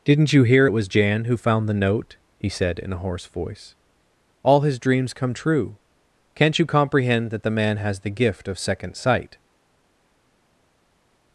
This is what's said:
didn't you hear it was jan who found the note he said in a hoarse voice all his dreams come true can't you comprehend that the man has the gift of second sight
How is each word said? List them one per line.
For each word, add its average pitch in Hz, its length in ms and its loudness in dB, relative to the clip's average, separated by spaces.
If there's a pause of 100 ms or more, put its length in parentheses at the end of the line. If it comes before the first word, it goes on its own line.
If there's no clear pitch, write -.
didn't 147 300 4
you 139 100 8
hear 131 220 6
it 131 80 2
was 104 160 -2
jan 104 400 0
who 123 120 0
found 110 300 0
the 107 60 0
note 101 440 0 (200)
he 101 120 -4
said 87 320 -4
in 95 100 -10
a 92 60 -6
hoarse 90 300 -8
voice - 500 -12 (640)
all 139 200 4
his 143 140 -2
dreams 127 360 0
come 127 200 -4
true 110 460 -4 (560)
can't 156 240 0
you 170 60 2
comprehend 123 680 0
that 110 140 -8
the 110 60 0
man 107 260 0
has 101 240 -4
the 104 100 -6
gift 104 380 -2
of 95 100 -8
second - 380 -8
sight - 420 -2 (2000)